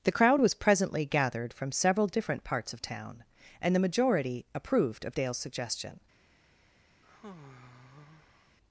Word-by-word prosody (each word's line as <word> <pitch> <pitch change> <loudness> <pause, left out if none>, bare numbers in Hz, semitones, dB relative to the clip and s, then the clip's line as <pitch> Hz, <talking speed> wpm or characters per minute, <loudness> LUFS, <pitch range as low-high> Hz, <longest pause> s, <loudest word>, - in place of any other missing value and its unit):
The 190 - +3
crowd 245 +8 +6
was 225 -5 +5
presently 190 -7 +2
gathered 125 -5 -1
from 135 0 -8
several 190 +7 +3
different 170 - -3
parts 125 -6 -5
of 120 - -14
town, 115 0 -10 0.4
and 175 +2 +1
the - - +4
majority 180 - +1
approved 215 - -1
of 125 +6 -9
Dale's 130 -4 -2
suggestion. 125 -5 -6
145 Hz, 125 wpm, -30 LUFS, 125-195 Hz, 0.4 s, crowd